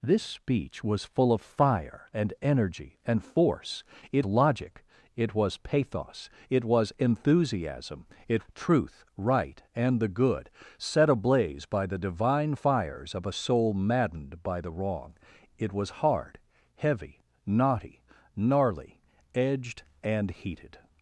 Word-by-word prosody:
This 200 +5 +4
speech 125 -4 -4
was 105 -3 -1
full 130 -2 +3
of 115 -4 +3
fire - - +1
and 105 -2 -2
energy 125 - 0
and 115 -5 +1
force: - - +1 0.3
it 140 +1 +3
logic; 125 +6 +2 0.3
it 115 -2 -2
was 105 -3 +1
pathos; 140 -3 -4 0.2
it 130 -2 +3
was 115 -2 +3
enthusiasm; 125 - +1 0.2
it - - 0
truth, - - +1
right, 125 +6 0
and 120 0 +2
the 110 - +2
good, 125 +7 +1 0.3
set 155 0 +4
ablaze 125 - +3
by 100 -2 -1
the 95 +1 -4
divine 130 - 0
fires 130 - -1
of - - -6
a - - -4
soul 115 -3 +2
maddened 95 - -1
by 90 -2 -3
the 85 -1 -9
wrong; 95 +2 -6 0.4
it 110 -3 -4
was 100 -1 -5
hard, - - +1 0.3
heavy, 150 -7 -2 0.2
knotty, 110 - +1 0.3
gnarly, 125 +1 +1 0.3
edged, 125 - -1 0.2
and 105 -3 -1
heated. - - -11
115 Hz, 130 wpm, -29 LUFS, 100-130 Hz, 0.4 s, This